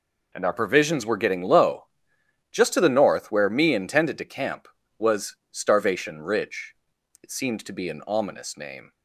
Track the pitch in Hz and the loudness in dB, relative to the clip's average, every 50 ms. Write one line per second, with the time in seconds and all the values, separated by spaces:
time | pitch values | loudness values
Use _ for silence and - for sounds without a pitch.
0 | _ _ _ _ _ _ _ - 92 90 - - 113 92 113 147 151 147 170 139 | _ _ _ _ _ _ _ -4 -4 -4 -2 -2 -2 2 4 2 4 2 -2 -4
1 | 104 110 117 98 113 101 92 90 90 101 147 175 131 82 65 - - _ _ _ | -2 -4 -2 0 0 0 0 -2 2 4 6 6 6 4 0 -4 -12 _ _ _
2 | _ _ _ _ _ _ _ _ _ _ - - 233 - - 269 190 143 123 131 | _ _ _ _ _ _ _ _ _ _ 0 0 0 2 2 2 2 4 6 6
3 | 143 101 80 90 - - 107 104 104 98 107 131 165 165 131 101 92 90 - 151 | 6 4 4 2 -2 -2 0 0 0 2 2 2 2 2 2 0 -4 0 0 0
4 | 165 143 98 - - _ - - 135 101 73 - _ - _ _ _ _ _ _ | 0 0 -4 -8 -10 _ -8 -8 -6 -6 -6 -10 _ -20 _ _ _ _ _ _
5 | 104 110 107 104 104 - - _ _ _ - - - - 107 104 95 104 92 - | 0 0 0 0 -4 -10 -14 _ _ _ -14 -4 2 2 2 4 4 0 -2 -2
6 | - - 80 76 76 87 107 98 73 - - - - - _ _ _ _ _ _ | -6 -10 -12 -12 -6 -2 -2 -2 -2 -4 -10 -16 -16 -18 _ _ _ _ _ _
7 | _ _ _ _ - _ - - 135 127 113 98 - - 101 - 92 85 78 76 | _ _ _ _ -18 _ -10 -6 -4 -4 -6 -6 -8 -12 -10 -8 -8 -8 -8 -10
8 | - - 104 110 107 92 78 - - - - - 73 71 67 65 55 - _ _ | -8 -4 -4 -4 -4 -4 -8 -12 -14 -14 -14 -12 -14 -14 -14 -16 -20 -20 _ _